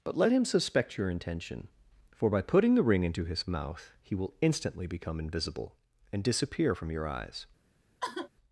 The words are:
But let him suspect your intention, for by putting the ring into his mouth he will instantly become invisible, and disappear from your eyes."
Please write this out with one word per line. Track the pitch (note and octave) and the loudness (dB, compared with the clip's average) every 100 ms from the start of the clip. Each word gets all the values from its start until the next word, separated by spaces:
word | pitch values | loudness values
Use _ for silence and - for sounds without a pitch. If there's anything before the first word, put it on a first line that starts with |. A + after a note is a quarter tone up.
But | - D3+ | -4 2
let | F3+ | 4
him | C4 | 4
suspect | A#3+ F#3 - C3 - - | 4 2 2 0 0 -2
your | F#2+ | -2
intention, | F2 - E2 - A#1+ - _ - - _ | -2 -4 -6 -6 -10 -12 _ -20 -20 _
for | - A2 | 0 2
by | G2 | 2
putting | - F3+ A#3 | 4 4 6
the | B3 | 4
ring | C3+ F#2+ | 6 4
into | F2 E2+ | 4 0
his | E2 D#2+ - | -4 -4 -4
mouth | E2 C#2+ - - _ | -4 -4 -10 -16 _
he | _ | _
will | F#2+ F#2+ _ | -4 -4 _
instantly | D#3+ D3 G2+ F2 F2+ | 0 0 -4 -6 -8
become | F2 - D#2+ | -6 -6 -4
invisible, | D#2 E2 F2+ - - _ _ _ _ | -4 -4 -6 -6 -10 _ _ _ _
and | G2+ | -2
disappear | G2 A#2 C#3 - D#3 | 0 0 -2 0 0
from | F2+ D#2+ | 0 -4
your | D#2 D#2 | -4 -4
eyes." | B1+ G1+ - - _ _ _ _ _ - - C#4 _ _ | -6 -8 -14 -18 _ _ _ _ _ -8 -8 -12 _ _